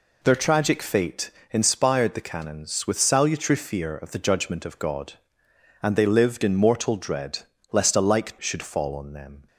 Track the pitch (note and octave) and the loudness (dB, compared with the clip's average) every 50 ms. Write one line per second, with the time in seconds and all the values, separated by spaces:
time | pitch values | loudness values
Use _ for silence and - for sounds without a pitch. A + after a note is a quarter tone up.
0 | _ _ _ _ _ B2+ B2+ - - - D#3 D#3 D3 - - - - - - G#2 | _ _ _ _ _ 2 2 4 2 2 2 2 2 0 0 -2 -2 0 0 0
1 | F2+ D#2 - - - - _ - _ _ - A2 A2 - - - - C3 C3 B2+ | 0 0 -4 -8 -12 -12 _ -20 _ _ -2 0 0 0 0 2 2 2 4 2
2 | A#2+ G#2 - A2 - - - E2+ D#2+ D#2 D2+ D#2 D#2 - - - - - G#2 - | 2 0 -2 -6 -10 -8 -10 -10 -10 -10 -12 -12 -12 -10 -8 -6 -4 -4 -2 0
3 | - - C#3 C3+ C#3+ D#3 D#3+ D3 - - D3 - - - - F#2+ E2 D#2+ D#2 - | 0 2 4 4 2 2 0 -2 0 0 0 0 0 -6 -4 -4 -4 -4 -6 -8
4 | - - - G#2 - G2+ F#2+ F2+ - - F2+ D#2+ - E2+ - _ - D#2 D2 C#2+ | -12 -10 -10 -4 0 0 2 0 0 -6 -6 -8 -8 -12 -10 _ -4 -4 -4 -4
5 | C#2+ - - _ _ _ _ _ _ _ _ _ _ _ _ _ - G#2 G2+ G#2+ | -8 -12 -16 _ _ _ _ _ _ _ _ _ _ _ _ _ -2 0 2 4
6 | G#2+ G2+ G#2 A#2 A#2 B2 A#2+ - - G2+ F#2+ F#2+ G#2 A2+ A#2+ A#2 - - A2+ F#2+ | 4 6 6 6 4 4 2 0 0 0 2 4 4 4 4 2 0 -4 -4 -4
7 | - - D#2+ C#2 C#2 C2+ - - - _ _ _ _ _ - G#2+ F#2 - - G#2 | -4 -6 -4 -4 -4 -8 -10 -12 -14 _ _ _ _ _ 0 2 2 4 2 2
8 | F#2+ G2+ G#2+ A2 G#2+ - - _ - - - E2 - - - F2 D2+ C#2+ C#2+ C#2+ | 4 4 2 2 0 -4 -14 _ -8 -8 -8 -8 -10 -6 -6 -4 -4 -4 -6 -8
9 | C#2+ C#2+ D2 D2 C#2 C#2 C#2+ C#2+ C#2+ _ _ | -10 -12 -14 -16 -16 -16 -20 -20 -20 _ _